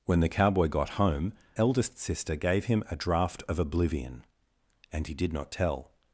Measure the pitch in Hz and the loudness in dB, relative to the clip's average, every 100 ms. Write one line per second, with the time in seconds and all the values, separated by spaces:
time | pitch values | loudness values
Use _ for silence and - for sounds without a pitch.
0 | - 87 82 - 101 95 82 76 71 - | 2 2 2 4 4 4 2 2 -2 2
1 | 101 73 90 - _ - 113 127 - - | 2 2 -4 -8 _ 0 2 2 -2 -6
2 | - 82 - 78 90 95 101 110 - 78 | -6 -6 -4 -2 0 0 2 -2 -2 -6
3 | - 85 90 - - 82 78 85 85 76 | 0 0 0 -4 -6 -2 0 2 0 0
4 | 62 62 - _ _ _ _ _ _ 80 | -6 -14 -18 _ _ _ _ _ _ -6
5 | 80 73 90 78 71 - 87 67 67 _ | -6 -2 -2 -2 -6 -2 -2 -2 -8 _
6 | _ | _